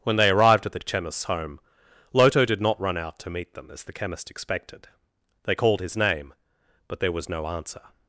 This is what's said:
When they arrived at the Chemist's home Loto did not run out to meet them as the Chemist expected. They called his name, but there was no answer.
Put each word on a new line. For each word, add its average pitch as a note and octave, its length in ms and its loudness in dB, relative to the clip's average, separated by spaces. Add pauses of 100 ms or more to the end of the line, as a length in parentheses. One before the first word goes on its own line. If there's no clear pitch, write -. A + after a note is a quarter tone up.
When A2 120 0
they G#2+ 140 6
arrived G#2+ 360 6
at - 80 -6
the A2 80 -8
Chemist's E2+ 440 -6
home D#2+ 360 -6 (520)
Loto C3 320 6
did A2 160 0
not A2 200 0
run F#2 180 -4
out E2 220 -10
to F2 100 -12
meet F2 240 -8
them - 160 -16
as - 140 -18
the - 80 -16
Chemist - 380 -10
expected. - 580 -10 (560)
They G2+ 100 -2
called G#2+ 260 2
his F#2 160 -8
name, E2+ 380 -2 (540)
but F2 120 -10
there F2+ 120 0
was E2 180 -6
no D#2+ 160 -6
answer. E2 360 -10 (260)